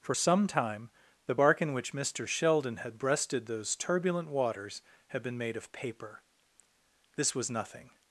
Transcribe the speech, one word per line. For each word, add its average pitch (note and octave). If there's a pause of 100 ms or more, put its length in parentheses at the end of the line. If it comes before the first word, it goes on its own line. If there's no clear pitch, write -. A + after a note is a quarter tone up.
For C3
some F#3
time A2+ (380)
the B2+
bark C#3+
in D#3
which B2+
Mister C#3
Sheldon D3
had A2+
breasted C3
those A2
turbulent F3
waters A2+ (240)
had B2
been B2
made A#2
of -
paper. A2+ (960)
This C#3+
was B2+
nothing. A#2 (200)